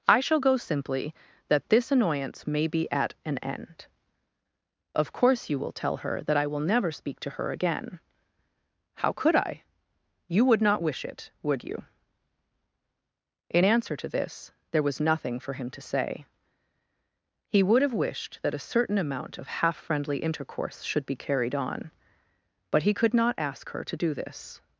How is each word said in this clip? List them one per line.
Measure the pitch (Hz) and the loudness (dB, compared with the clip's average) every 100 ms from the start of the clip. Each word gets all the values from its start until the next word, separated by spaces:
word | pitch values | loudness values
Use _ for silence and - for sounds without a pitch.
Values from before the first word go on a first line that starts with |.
| - | 6
"I | 226 | 4
shall | - 311 | 4 2
go | 262 262 | 4 2
simply | - 147 139 135 - - - _ _ | 0 -4 -2 -4 -4 -10 -20 _ _
that | 147 _ | 0 _
this | 226 240 | 2 4
annoyance | 269 190 143 135 - - | 2 4 0 -4 -6 -2
may | 147 156 | 0 0
be | 165 160 | 0 0
at | 143 123 - | 0 -2 -4
an | 156 143 | -4 -4
end." | - - - - - _ _ _ _ _ _ _ _ _ _ | -4 -8 -10 -18 -20 _ _ _ _ _ _ _ _ _ _
"Of | - 151 | -2 -2
course | - 247 247 - | 4 4 4 -2
you | 139 | -2
will | - | -2
tell | - 139 147 | -4 -4 -2
her | 147 - | -4 -4
that | - 151 | 0 0
I | 147 | 0
will | 147 | -2
never | 156 233 190 | 0 2 0
speak | - - - | -4 -8 -6
to | 139 | -8
her | - 117 | -4 -4
again. | 139 175 156 - 175 _ _ _ _ _ _ _ _ _ | 0 0 0 -4 -12 _ _ _ _ _ _ _ _ _
How | - 139 | -4 -2
could | - - | 2 2
I? | - - 156 _ _ _ _ _ _ _ | 2 0 -8 _ _ _ _ _ _ _
You | 170 | 2
would | 254 220 | 4 6
not | 214 208 | 4 2
wish | 165 - | 0 -2
it; | - - - _ | -8 -10 -18 _
would | 147 135 | -2 -2
you?" | - - - _ _ _ _ _ _ _ _ _ _ _ _ _ _ _ _ | -2 -8 -10 _ _ _ _ _ _ _ _ _ _ _ _ _ _ _ _
In | 175 | 4
answer | 190 233 - 147 | 4 4 0 -6
to | - | -2
this | 127 - - - _ _ | -2 -4 -6 -20 _ _
there | 156 | 0
was | 143 139 | 2 0
nothing | 156 160 135 120 | 2 2 0 -6
for | - | -6
him | 131 127 | -6 -6
to | - | -8
say. | - 139 127 - 143 _ _ _ _ _ _ _ _ _ _ _ _ | -4 -2 -2 -6 -12 _ _ _ _ _ _ _ _ _ _ _ _
He | 202 | 2
would | 190 240 | 6 4
have | 277 | 4
wished | 226 143 - - - | 0 -2 -2 -12 -4
that | 151 | -4
a | 143 | -4
certain | - - - 202 | -2 0 2 0
amount | 151 135 - - | 0 -4 -6 -12
of | 151 | -10
half | - 165 160 | 0 0 0
friendly | - 147 147 143 | -2 -2 0 -2
intercourse | 160 160 - - - - | -2 -4 -6 -6 -6 -8
should | - 151 139 | -4 -4 -2
be | 131 | -6
carried | - 135 120 143 | 0 0 0 -2
on; | 131 - 160 _ _ _ _ _ _ _ _ | -2 -4 -8 _ _ _ _ _ _ _ _
but | 156 | 2
he | 160 | 2
could | 202 226 | 2 2
not | 226 233 - | 4 2 0
ask | 147 139 - | -4 -4 -10
her | - - | -8 -8
to | 156 | -2
do | 165 | -2
this. | 143 - - - - _ | -2 -6 -10 -18 -20 _